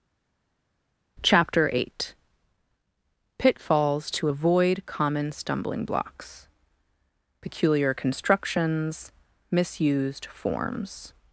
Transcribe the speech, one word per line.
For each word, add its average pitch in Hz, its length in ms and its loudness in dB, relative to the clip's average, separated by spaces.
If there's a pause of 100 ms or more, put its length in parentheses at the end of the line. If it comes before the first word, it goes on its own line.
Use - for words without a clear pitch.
(1200)
CHAPTER 165 520 4
eight - 420 -4 (1200)
PITFALLS 151 720 2
TO - 160 -2
AVOID 175 600 2
Common 147 460 -2
Stumbling - 540 -4
Blocks - 640 -8 (880)
Peculiar 143 540 2
Constructions 160 1160 0 (400)
Misused 143 760 0
Forms. - 880 -6 (180)